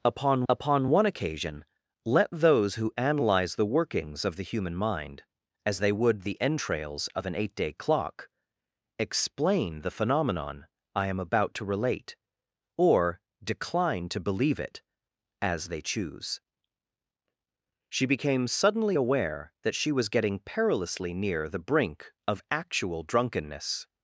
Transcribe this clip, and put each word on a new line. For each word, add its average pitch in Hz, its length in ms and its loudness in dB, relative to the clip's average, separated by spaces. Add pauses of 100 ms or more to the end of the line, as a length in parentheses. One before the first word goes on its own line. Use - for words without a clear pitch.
Upon 127 440 2
upon 131 420 2
one 185 160 6
occasion 78 580 -4 (420)
let 143 260 4
those 147 440 4
who 110 220 -2
analyze 120 580 2
the 107 160 2
workings 80 540 -2
of 85 100 0
the 95 80 -8
human 92 320 -4
mind 80 480 -4 (420)
as 101 140 0
they 101 140 4
would 107 300 2
the 95 180 -4
entrails 78 760 -2
of 98 100 -2
an 92 80 -2
eight 101 220 -4
day 80 160 -2
clock, - 560 -2 (720)
explain 123 800 -2
the 87 120 -4
phenomenon 95 760 0 (280)
I 98 140 0
am 95 100 -2
about 98 360 2
to - 120 -8
relate, 101 520 -2 (580)
or 98 460 4 (200)
decline 110 680 -2
to 101 100 -4
believe 98 400 0
it, - 220 -10 (600)
as 87 280 -2
they 80 120 -6
choose - 600 -6 (1500)
she - 180 0
became 131 400 2
suddenly 208 500 2
aware 113 580 0 (120)
that 110 100 0
she - 160 -2
was 127 180 2
getting 107 300 0
perilously 101 720 -2
near 87 360 -2
the 87 100 -6
brink 90 540 -2 (160)
of 101 200 -2
actual 98 540 -4
drunkenness. 82 880 -4 (160)